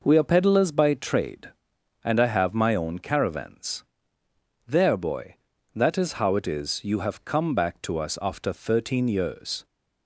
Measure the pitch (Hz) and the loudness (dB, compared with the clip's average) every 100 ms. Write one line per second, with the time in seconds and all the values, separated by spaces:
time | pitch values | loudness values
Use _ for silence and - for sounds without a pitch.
0 | - 156 147 175 196 196 185 147 147 139 | 6 4 6 4 4 4 2 2 2 0
1 | - 123 67 50 - _ _ _ _ _ | 0 -2 -2 -10 -20 _ _ _ _ _
2 | - 110 120 107 92 110 113 104 82 85 | 0 2 2 2 0 2 2 2 -2 -6
3 | - 147 107 76 55 - - - _ _ | -4 -2 -2 -4 -10 -14 -12 -12 _ _
4 | _ _ _ _ _ _ - 151 185 101 | _ _ _ _ _ _ -2 2 4 2
5 | 85 67 - - _ _ _ 107 131 185 | -2 -4 -8 -20 _ _ _ 0 0 2
6 | 180 - 101 98 92 76 73 - 101 104 | -4 -2 0 0 -2 -6 -6 -8 -4 -2
7 | 101 - - 151 165 113 85 - - 82 | -2 -8 -4 -2 0 0 -2 -4 -6 -4
8 | 78 - 98 - - 87 - 113 113 127 | -4 -4 -6 -4 -8 -6 0 -2 0 -2
9 | 123 98 85 - - - - _ _ _ | 0 0 -2 -6 -10 -12 -12 _ _ _